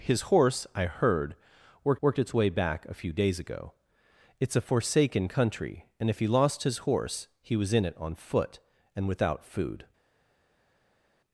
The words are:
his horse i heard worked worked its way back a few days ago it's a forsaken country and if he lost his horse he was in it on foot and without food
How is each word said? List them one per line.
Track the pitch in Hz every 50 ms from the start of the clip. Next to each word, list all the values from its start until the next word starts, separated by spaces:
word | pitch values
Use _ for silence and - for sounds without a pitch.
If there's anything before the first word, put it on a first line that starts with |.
his | - - 127 110
horse | - - 202 180 135 123 127 - - - _
i | 101 90
heard | 87 - - - 123 92 78 71 73 - _ _ _ _ - - - - _ _
worked | 135 135 -
worked | - 143 127
its | 139 120 - -
way | 120 107 101
back | 85 101 92 82 78 78 -
a | - 92
few | - - 90 76
days | 98 101 98 92 85
ago | 76 - - 50 - - _ _ _ _ _ _ _ _ _ _ _ _ _ _
it's | 135 - -
a | 123
forsaken | - - 131 117 - - - 156 147 127 - 104 92
country | 90 - 147 123 110 - - 76 60 50 - - _ _ _
and | 110 113
if | 104
he | - 110
lost | 107 113 131 139 147 - - -
his | 143 120 -
horse | - 147 123 78 57 - - - - _ _ _ _
he | - 117
was | 107 101 95
in | 113 113 98
it | 85 -
on | - 80 80 80
foot | - - - - 117 76 - - - _ _ _ _ _ _ _
and | 101 98
without | 98 92 - 104 85 73 - -
food | - - 104 85 60 53 - - _ _ _ _ _ _ _ _ _ _ _ _ _ _ _ _ _ _ _ _ _ _ _ _ _ _ _ _ _